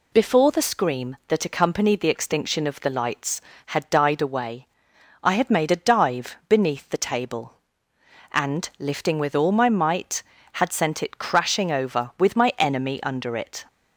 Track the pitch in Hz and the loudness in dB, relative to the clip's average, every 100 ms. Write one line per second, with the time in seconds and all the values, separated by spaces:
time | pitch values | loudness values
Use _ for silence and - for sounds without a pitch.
0 | _ 226 208 254 285 320 - - 175 131 | _ 0 4 4 4 2 -4 -2 -2 -2
1 | 127 131 _ 156 - - 170 175 208 202 | -6 -10 _ -4 -4 0 0 2 2 2
2 | 160 - - 156 - - 147 - 143 131 | 0 0 -2 -4 -2 -4 -4 -4 -4 -2
3 | 120 - - - - - - 156 - 156 | -4 -6 -8 -10 -12 -20 -6 -6 0 2
4 | 147 151 143 131 117 120 _ _ _ _ | 2 2 -2 -4 -8 -12 _ _ _ _
5 | _ _ - 196 262 196 156 175 - 226 | _ _ 0 0 2 2 2 0 4 4
6 | 151 123 - - _ 214 180 139 - - | 4 0 -10 -18 _ 2 4 -2 -8 -8
7 | - 123 127 117 113 _ _ _ _ _ | -4 -4 -6 -8 -12 _ _ _ _ _
8 | _ - - - 139 147 - _ 139 143 | _ -20 -4 -2 -2 -4 -6 _ -6 -2
9 | - 156 143 143 165 208 247 208 156 185 | -2 -2 -2 0 2 2 2 2 0 -2
10 | - - - _ _ - 180 - 160 156 | -6 -10 -10 _ _ -2 -2 0 -2 -2
11 | - - - 175 165 - 185 139 131 123 | -8 -8 0 0 0 -2 -2 -2 -2 -4
12 | 123 - 190 233 240 - 147 135 135 139 | -6 0 2 4 0 2 0 0 -4 -6
13 | - 131 123 117 - - - _ _ | -6 -6 -6 -6 -8 -12 -16 _ _